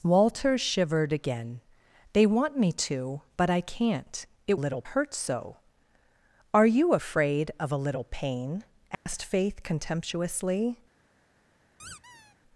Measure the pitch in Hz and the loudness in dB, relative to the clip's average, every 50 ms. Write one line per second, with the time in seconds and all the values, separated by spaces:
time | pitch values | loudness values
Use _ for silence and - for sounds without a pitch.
0 | - 170 175 185 208 233 - - - 269 262 240 - - - 196 180 151 160 156 | 2 4 6 6 6 4 2 0 0 0 2 2 0 -2 0 0 0 2 2 0
1 | 156 143 156 147 - 143 123 117 117 117 123 120 _ _ _ _ _ _ _ _ | 2 0 -2 -2 -2 -4 -4 -4 -6 -8 -10 -14 _ _ _ _ _ _ _ _
2 | _ - - 202 220 202 214 240 277 311 277 277 214 175 156 - - - 147 131 | _ 0 4 4 6 6 4 2 0 0 0 2 2 2 2 -2 -4 -4 -4 -4
3 | 127 131 135 147 _ _ _ - 180 180 180 175 175 - - - 240 233 190 131 | -4 -6 -8 -10 _ _ _ 0 2 2 2 0 -2 -4 -4 -2 -2 -2 -2 -2
4 | - - - - - _ _ _ _ - 202 165 139 143 - 127 - - - 180 | -6 -10 -14 -14 -14 _ _ _ _ -2 0 0 0 -4 -4 -6 -8 -4 -2 -2
5 | - 277 - - - - 135 117 - - - _ _ _ _ _ _ _ _ _ | -2 -2 -6 -8 -6 -4 -6 -6 -6 -12 -18 _ _ _ _ _ _ _ _ _
6 | _ _ _ _ _ _ _ _ _ _ - 214 220 226 226 254 320 359 262 160 | _ _ _ _ _ _ _ _ _ _ 6 6 6 6 6 4 4 4 4 2
7 | - - - 160 151 143 143 147 156 - - - 165 127 147 139 139 143 135 135 | 0 -2 0 2 2 2 2 0 -2 -2 -4 -6 -4 -2 -2 -2 -2 -2 -4 -4
8 | 120 _ - - 151 139 127 123 123 135 160 202 - _ _ _ _ _ - - | -6 _ -6 -6 -4 -4 -4 -4 -6 -6 -6 -8 -8 _ _ _ _ _ -14 -10
9 | _ - - - - - - 190 185 208 - - - - 170 147 - - 160 165 | _ -10 -8 -8 -6 -2 0 0 0 0 -2 -6 -6 -4 -4 -4 -2 -4 -4 -4
10 | - - - 170 175 175 - - - 185 185 196 226 240 240 - _ _ _ _ | -4 -4 -4 -4 -4 -4 -4 -4 -2 -2 0 0 0 -2 -4 -6 _ _ _ _
11 | _ _ _ _ _ _ _ _ _ _ _ _ _ _ _ _ 1077 1077 1077 1077 | _ _ _ _ _ _ _ _ _ _ _ _ _ _ _ _ -18 -18 -18 -20
12 | 960 988 960 880 880 855 807 _ _ _ _ | -20 -20 -20 -20 -20 _ _ _ _ _ _